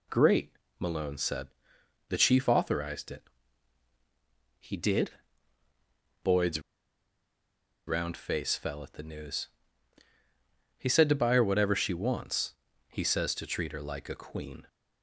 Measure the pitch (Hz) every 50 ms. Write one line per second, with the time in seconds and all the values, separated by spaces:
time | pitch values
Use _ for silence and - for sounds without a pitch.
0 | _ _ - 117 139 175 208 113 - - _ _ _ _ _ _ 90 87 82 78
1 | 76 73 71 71 - - - 65 - - _ _ _ _ _ _ _ _ _ _
2 | _ _ 92 90 - - 131 127 - - 120 165 185 - - 73 73 73 - -
3 | - - 71 71 _ _ _ _ _ _ _ _ _ _ _ _ _ _ _ _
4 | _ _ _ _ _ _ _ _ _ _ _ _ - - 101 87 87 104 98 110
5 | 202 - - - _ _ _ _ _ _ _ _ _ _ _ _ _ _ _ _
6 | _ _ _ _ _ 95 92 90 87 90 80 78 - _ _ _ _ _ _ _
7 | _ _ _ _ _ _ _ _ _ _ _ _ _ _ _ _ _ 80 80 85
8 | 85 85 82 - - - 82 76 73 - - - - 80 73 76 73 - - -
9 | 76 78 78 76 76 73 - - - _ _ _ _ _ _ _ _ _ _ -
10 | _ _ _ _ _ _ _ _ _ _ _ _ _ _ _ _ - 127 - -
11 | 160 143 147 139 120 117 123 127 113 98 98 104 104 101 101 - - - 90 85
12 | 98 123 123 82 - - - - - - _ _ _ _ _ _ _ _ - -
13 | 90 - - 95 85 76 - - - - - - 85 78 76 73 71 71 73 71
14 | - - - - - - - 95 71 69 67 - - _ _ _ _ _ _ _